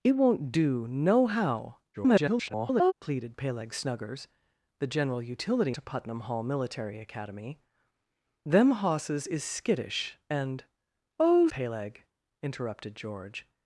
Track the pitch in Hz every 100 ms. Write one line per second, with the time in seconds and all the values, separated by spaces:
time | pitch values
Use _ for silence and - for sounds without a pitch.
0 | 247 269 262 220 139 151 151 123 117 131
1 | 160 240 247 214 175 113 - - _ -
2 | 254 214 147 233 - 107 113 247 370 -
3 | - 135 117 117 139 120 113 - 139 120
4 | 107 135 - _ _ _ _ _ 135 151
5 | 139 123 120 120 - 247 156 120 - 131
6 | - 117 110 117 117 139 123 - 107 107
7 | 110 117 104 101 113 156 _ _ _ _
8 | _ _ _ _ 151 175 262 226 190 156
9 | - 147 165 160 - - - 190 - -
10 | - - _ 147 135 131 _ _ _ _
11 | _ - 330 349 339 139 123 113 104 -
12 | _ _ _ _ 143 135 120 104 107 107
13 | 110 101 98 - _ _